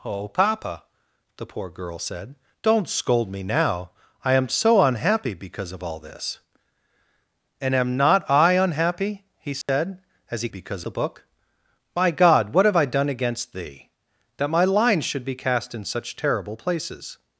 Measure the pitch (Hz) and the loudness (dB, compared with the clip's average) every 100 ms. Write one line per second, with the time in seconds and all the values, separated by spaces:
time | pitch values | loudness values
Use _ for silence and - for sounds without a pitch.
0 | 120 101 104 - 202 220 98 82 _ _ | -6 -6 -4 0 0 0 -6 -8 _ _
1 | _ _ _ - 90 - 92 85 87 82 | _ _ _ -12 -10 -6 -8 -6 -8 -6
2 | - 90 110 139 _ _ 220 226 185 - | -8 -8 -10 -16 _ _ 2 2 0 -4
3 | - 120 101 98 95 127 151 90 92 _ | 2 2 0 -6 -2 0 0 -2 -6 _
4 | _ _ 131 131 131 - 226 226 139 120 | _ _ 2 2 2 0 4 6 4 2
5 | 151 214 127 90 92 - 90 87 87 80 | 0 0 -2 -6 -10 -8 -8 -6 -6 -6
6 | 71 - - - _ _ _ _ _ _ | -10 -12 -12 -12 _ _ _ _ _ _
7 | _ _ _ _ _ _ 135 131 123 127 | _ _ _ _ _ _ -2 0 0 2
8 | 143 190 185 143 170 185 185 147 165 180 | 4 4 4 4 6 4 2 0 -2 -2
9 | 196 208 _ _ 143 139 - 135 175 185 | -6 -6 _ _ -10 -6 -2 0 0 -6
10 | _ _ _ 117 117 98 - 95 87 113 | _ _ _ -6 -6 -8 -8 -6 -6 -4
11 | 151 - _ _ _ _ _ _ _ - | -4 -6 _ _ _ _ _ _ _ 0
12 | 180 156 175 143 104 143 208 175 139 139 | 0 4 6 6 4 2 4 2 2 0
13 | 143 127 123 117 - 92 80 69 _ _ | 0 -2 -2 -4 -8 -8 -10 -12 _ _
14 | _ _ _ - 143 165 185 196 240 185 | _ _ _ -6 0 2 2 2 2 0
15 | - 135 123 127 131 123 - 113 101 120 | -2 -6 -6 -4 0 0 -2 -10 -6 -6
16 | - - 147 113 92 110 - 170 - 73 | -8 -4 -2 0 -4 -6 -4 -4 -6 -12
17 | - - _ | -14 -18 _